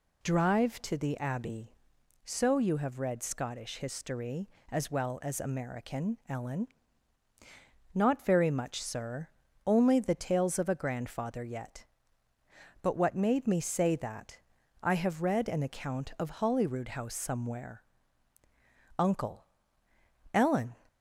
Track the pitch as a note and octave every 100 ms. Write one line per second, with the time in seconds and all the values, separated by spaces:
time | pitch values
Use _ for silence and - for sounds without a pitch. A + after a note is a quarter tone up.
0 | _ _ - E3+ F3 G#3 A#3+ - - D3+
1 | C#3+ C#3+ C#3+ B2+ A#2 A2+ A2+ _ _ _
2 | _ _ - - B3 C#4 G#3+ D3+ C#3+ B2+
3 | C3 A#2+ - - B2 A#2+ - - C#3 -
4 | - B2 A#2+ C#3+ G3 - - D3+ C#3+ C#3+
5 | B2+ B2+ C#3+ C#3 - C3 B2 A#2 - C3+
6 | F#3 A#3 - C3 B2 D3 B3 _ _ _
7 | _ _ _ _ - - - _ - F#3
8 | A3 C#4 - F3+ E3 C#3 B2 - - B2
9 | A#2 B2+ D#3+ _ _ _ - A3 B3 C4
10 | G#3+ E3 - F3+ F#3 F3+ F3+ F#3 C#3+ B2
11 | A#2+ - A#2 A#2+ A#2+ A2+ A#2 - - _
12 | _ _ _ _ _ - - - F#3 D#3+
13 | F3 F#3 G3+ C4+ A#3 F3 - - E3+ D#3+
14 | A#2 A2 - - _ _ _ _ - F3+
15 | F#3 D#3 F3+ G#3 A3 E3+ C#3+ - C#3+ C3
16 | C#3 - D#3+ - A3 B3+ F3+ B2+ A#2+ C3+
17 | A#2 - - B2 A#2+ A#2+ B2+ A2+ _ _
18 | _ _ _ _ _ _ _ _ _ -
19 | F#3 F#3+ A2+ - _ _ _ _ _ _
20 | _ _ - G3 C#4+ C4 A#2+ A#2+ _ _